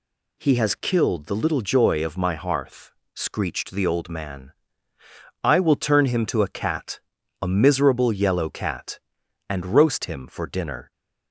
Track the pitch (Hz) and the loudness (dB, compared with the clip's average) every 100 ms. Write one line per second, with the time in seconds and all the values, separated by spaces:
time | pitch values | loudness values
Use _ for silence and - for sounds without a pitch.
0 | _ _ _ _ 143 123 110 - - 185 | _ _ _ _ 0 2 0 -2 -2 2
1 | 131 87 76 104 151 147 104 127 110 80 | 2 0 -4 -2 0 0 2 4 4 2
2 | 80 78 90 78 90 78 65 - - _ | -2 -2 -2 -2 -2 -4 -4 -18 -20 _
3 | _ - - - 92 - - 98 92 85 | _ -12 -8 -4 -4 -4 -6 -2 0 -2
4 | 82 82 76 69 67 _ _ _ _ _ | -4 -8 -8 -12 -16 _ _ _ _ _
5 | - - - _ 120 160 170 147 - 147 | -20 -20 -20 _ 2 2 4 0 4 2
6 | 139 120 110 113 98 - 92 80 - - | 4 0 0 0 -2 -2 -4 -4 -10 -18
7 | _ _ _ _ 92 95 131 131 143 123 | _ _ _ _ -2 4 4 6 2 4
8 | 123 98 98 90 80 - 87 64 - - | 0 2 0 0 -2 -4 -6 -6 -12 -18
9 | _ _ _ _ - 95 90 117 156 - | _ _ _ _ -6 -6 2 4 4 2
10 | - 76 64 - 78 92 82 64 - _ | -8 -8 -10 -8 -6 -4 -6 -8 -12 _
11 | _ _ _ | _ _ _